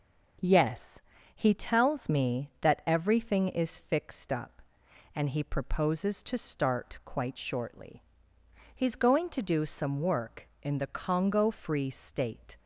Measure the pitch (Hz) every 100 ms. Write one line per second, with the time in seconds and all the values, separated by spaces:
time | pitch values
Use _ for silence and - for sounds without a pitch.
0 | _ _ _ - 180 185 123 113 - -
1 | _ - - - 220 208 - 226 262 302
2 | - 151 127 123 143 _ 156 - - 165
3 | 180 226 - 196 190 - 165 - _ 151
4 | - - - 123 113 - - _ _ -
5 | - - 143 147 147 151 - - 151 160
6 | 202 208 - 247 - - 139 123 - -
7 | - - 127 - - 127 117 - - -
8 | _ _ _ _ _ - - - 254 -
9 | 240 277 349 - 190 160 151 - 143 139
10 | 170 143 113 - - _ 143 143 139 -
11 | - 180 196 208 214 220 - 147 135 -
12 | - - 120 107 - -